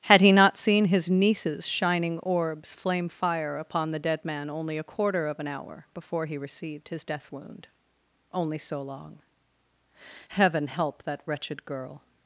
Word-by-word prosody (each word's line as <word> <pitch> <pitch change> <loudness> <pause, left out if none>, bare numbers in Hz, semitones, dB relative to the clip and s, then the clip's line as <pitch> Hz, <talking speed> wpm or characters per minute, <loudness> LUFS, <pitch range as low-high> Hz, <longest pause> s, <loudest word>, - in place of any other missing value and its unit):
Had 205 -3 +11
he 200 0 +11
not 195 0 +8
seen 210 -1 +4
his 180 -3 +2
niece's 185 -4 +2
shining 170 -2 0
orbs 165 -3 -2
flame 180 -2 -2
fire 165 -4 -2
upon 155 0 -3
the 155 - -4
dead 160 0 -2
man 150 -2 -5
only 155 +1 -5
a 155 - -5
quarter 190 -3 -1
of 150 0 -5
an 150 - -6
hour 140 -1 -10
before 170 -1 -5
he 155 -2 -7
received 145 +2 -10
his 165 -2 -8
death 150 -3 -8
wound - - -15 0.7
only 165 -4 -2
so 150 -1 -6
long 135 - -13 1.1
Heaven 175 -7 +3
help 150 +1 -4
that 145 -3 -6
wretched 150 -1 -6
girl! 130 -2 -10
160 Hz, 165 wpm, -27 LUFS, 150-180 Hz, 1.1 s, Had